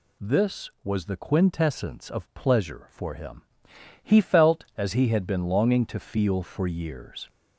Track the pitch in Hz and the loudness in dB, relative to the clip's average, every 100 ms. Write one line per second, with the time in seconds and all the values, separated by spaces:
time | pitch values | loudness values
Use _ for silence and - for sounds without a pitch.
0 | _ _ 101 147 202 - - _ 98 98 | _ _ -2 0 0 -4 -16 _ -4 -4
1 | 87 95 - 151 190 - 160 - 85 60 | -4 -10 0 2 2 2 -2 -2 -10 -10
2 | - 113 - - 135 120 82 62 - - | -10 -10 -10 -6 2 2 0 -10 -18 -10
3 | 87 73 64 58 _ _ _ - - - | -8 -8 -12 -14 _ _ _ -20 -20 -20
4 | - 220 - 170 160 165 - - 101 110 | 4 4 6 4 6 2 -6 -6 -4 0
5 | 127 110 92 95 87 95 117 123 113 101 | 0 0 0 -2 0 2 2 2 0 -6
6 | - 107 104 95 90 - 90 85 80 65 | -6 -2 0 0 -4 -6 -4 -4 -8 -10
7 | 60 - - _ _ | -14 -16 -16 _ _